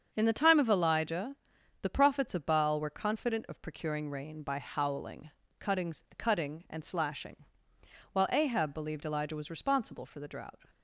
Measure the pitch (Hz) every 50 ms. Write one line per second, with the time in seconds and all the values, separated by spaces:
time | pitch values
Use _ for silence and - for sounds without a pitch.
0 | _ _ _ 214 214 226 226 - 294 330 330 302 269 226 208 185 175 160 160 156
1 | 160 156 160 170 202 262 285 _ _ _ _ _ _ _ _ _ - 185 - -
2 | 277 285 262 - 269 - - 165 - - 156 156 151 151 151 151 151 147 _ -
3 | - 208 220 - - - - 123 - - - _ - - - - - 160 151 151
4 | 151 147 143 135 139 156 156 156 143 139 139 139 - - - 151 143 143 139 139
5 | 82 - 78 - - 151 _ _ _ _ _ _ - - 196 190 175 170 160 -
6 | _ _ - - - 233 208 175 151 143 151 165 - _ - 160 156 - - 175
7 | 156 147 147 - - - - _ - _ _ _ _ _ _ _ - - - -
8 | - - _ 190 190 - - 285 311 269 233 196 160 147 143 160 151 156 156 147
9 | - 156 151 147 151 147 160 151 151 - 170 - - 277 277 269 214 - - -
10 | 123 - - 143 143 143 - 127 107 - - _ - _ _ _